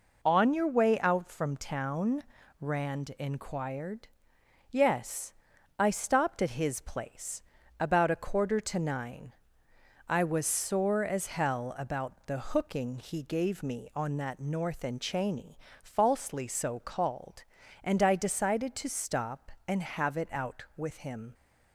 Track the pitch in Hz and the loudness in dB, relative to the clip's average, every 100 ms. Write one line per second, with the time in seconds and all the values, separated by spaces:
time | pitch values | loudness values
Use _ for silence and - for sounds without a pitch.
0 | _ _ 156 175 233 311 330 240 220 220 | _ _ 4 6 6 4 2 4 6 6
1 | 180 180 175 - 151 139 - 143 135 147 | 4 2 0 -4 -2 -2 -4 -4 -2 0
2 | 208 277 - - - _ 143 143 143 139 | 0 -2 -6 -20 -20 _ -4 -2 -2 -4
3 | 143 - 139 139 - 143 131 135 170 220 | -6 -6 -6 -6 -6 -6 -4 -6 -6 -10
4 | - _ _ _ _ _ _ 254 277 131 | -14 _ _ _ _ _ _ 4 4 4
5 | - - - - _ _ _ - 208 - | -4 -10 -12 -16 _ _ _ 2 2 2
6 | - 262 330 - 175 123 156 127 - 127 | 2 4 4 0 -2 2 0 -2 -6 -8
7 | 110 - - - _ _ - - 160 175 | -8 -12 -12 -12 _ _ -20 -6 4 4
8 | 170 165 - 202 202 214 - 190 156 131 | 6 2 0 0 2 0 0 -2 0 -2
9 | 120 127 123 _ _ _ _ - _ _ | -6 -12 -16 _ _ _ _ -20 _ _
10 | - 170 170 160 151 - - 196 196 208 | 0 2 2 2 0 -2 0 2 2 2
11 | 202 196 - - 147 123 123 - 135 139 | 2 -2 -2 0 2 2 -4 -6 -6 -4
12 | 131 - - 135 - 302 - 147 123 127 | -4 -8 -6 -6 0 0 0 -4 -4 -6
13 | - 165 139 160 180 185 139 120 - 147 | -8 -8 -2 0 0 0 -4 -6 -6 -4
14 | 151 143 139 123 139 160 170 - 127 123 | -2 -2 -4 -4 -4 -2 -2 -4 -6 -4
15 | - 180 202 147 - - - - - - | -4 0 0 -2 -8 -20 -20 -20 -4 4
16 | 220 269 - 139 123 - 131 120 - - | 4 4 -4 -6 -4 -2 -2 -4 -6 0
17 | 165 123 - - - _ - - - 196 | 0 -2 -14 -20 -20 _ -20 -8 0 6
18 | 196 190 202 - 196 220 262 - 277 - | 6 6 2 0 0 0 -2 -6 -6 -6
19 | - 139 113 135 - - - 196 165 - | -2 -2 -2 -8 -12 -12 -2 -2 -2 -2
20 | 147 151 160 143 127 - - - 156 - | -2 0 -4 -4 -6 -8 -18 -6 -6 -6
21 | 147 117 113 127 _ _ _ | -10 -8 -10 -16 _ _ _